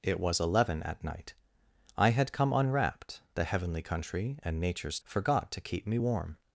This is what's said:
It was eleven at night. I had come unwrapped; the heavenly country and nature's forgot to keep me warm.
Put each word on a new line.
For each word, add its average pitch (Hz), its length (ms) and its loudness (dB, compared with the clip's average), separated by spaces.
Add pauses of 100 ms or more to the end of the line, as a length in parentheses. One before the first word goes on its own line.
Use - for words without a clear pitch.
It 87 160 2
was 87 200 2
eleven 85 440 2
at 80 200 -6
night. - 300 -8 (640)
I 104 120 6
had 131 220 2
come 139 220 2
unwrapped; 131 680 0 (140)
the 87 80 2
heavenly 87 380 0
country 92 600 -4
and 82 180 -2
nature's 87 440 -2
forgot - 480 -2
to - 80 -8
keep - 260 -6
me 110 120 0
warm. 107 420 -2 (160)